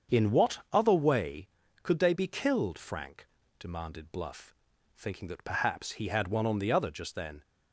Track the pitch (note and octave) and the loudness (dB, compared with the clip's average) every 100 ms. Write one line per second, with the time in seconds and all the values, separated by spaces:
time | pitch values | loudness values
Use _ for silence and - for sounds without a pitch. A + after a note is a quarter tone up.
0 | _ A#2+ G#2+ B2+ A#3 - - G3 A3+ F#3 | _ 4 6 4 2 0 0 2 6 6
1 | D3 C3 D2+ D2 - _ _ _ - E3 | 4 2 0 -8 -14 _ _ _ -2 2
2 | F3 F3+ F#3 - C#4 B3+ G#2 D#2 - E2 | 4 2 -2 0 0 2 0 -4 -10 -8
3 | C#2 - - _ _ _ - E2+ E2 D#2 | -8 -16 -20 _ _ _ -8 -8 -8 -10
4 | D#2 F2+ D#2 - - _ _ _ _ _ | -10 -8 -8 -10 -20 _ _ _ _ _
5 | G#2+ F#2+ F2+ F2+ - - A2 F2 - - | -8 -8 -10 -10 -6 -2 -2 -2 -10 -6
6 | G#2 G#2+ F#2+ A2 A2+ G#2 G2+ D#3+ F2 - | -2 -2 0 0 0 0 2 0 0 -8
7 | E2+ - D#2+ D2 _ _ _ | -10 -8 -10 -10 _ _ _